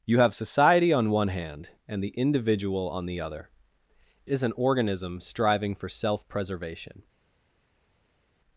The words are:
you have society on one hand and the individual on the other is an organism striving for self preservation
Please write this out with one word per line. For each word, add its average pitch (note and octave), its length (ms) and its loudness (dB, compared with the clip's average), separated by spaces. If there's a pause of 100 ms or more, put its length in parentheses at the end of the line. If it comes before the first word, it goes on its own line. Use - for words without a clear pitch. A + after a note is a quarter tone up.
you A2+ 120 4
have A#2+ 160 6
society E3+ 580 4
on A#2 200 2
one G#2 160 2
hand E2 420 -6 (180)
and G2+ 160 -6
the G2+ 100 -6
individual G#2+ 760 0
on F2+ 160 -6
the F2+ 160 -6
other D#2 280 -10 (800)
is C3+ 160 -2
an A2+ 100 0
organism G2+ 640 0
striving G#2 560 0
for F#2 140 -8
self - 400 -4
preservation F2+ 760 -8 (1500)